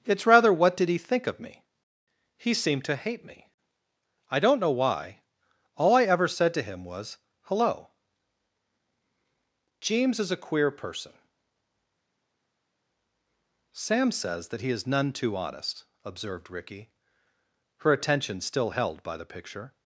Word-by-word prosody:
"It's 200 -1 0
rather 230 -2 +9
what 180 +1 +4
did 180 -2 +1
he 175 - +1
think 250 +9 -3
of - - -4
me. - - -17 0.7
He 235 - -1
seemed 145 - 0
to 150 - -1
hate 225 - -7
me. - - -22 0.8
I - - +1
don't 280 - +5
know 165 -7 +1
why. 130 0 -2 0.5
All 180 +10 +5
I 255 - +7
ever 180 -4 +3
said 170 0 +1
to 150 - -1
him 95 -3 -12
was 90 +4 -12 0.2
'Hello.'" 220 +5 -2 1.9
"Jeems 240 +1 0
is 200 -3 -3
a 185 - -5
queer 145 -3 +1
person" 145 - -11 2.6
"Sam 245 +3 0
says 85 - -5
that 115 - -9
he 130 - -4
is 125 -1 -4
none 140 +1 0
too 120 -5 -4
honest," 95 - -7 0.2
observed 95 -4 -10
Ricky, 100 +4 -14 0.9
her 155 - +3
attention 140 -8 0
still 90 - -3
held - - -4
by - - -8
the - - -14
picture. - - -15
155 Hz, 140 wpm, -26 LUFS, -, 2.6 s, rather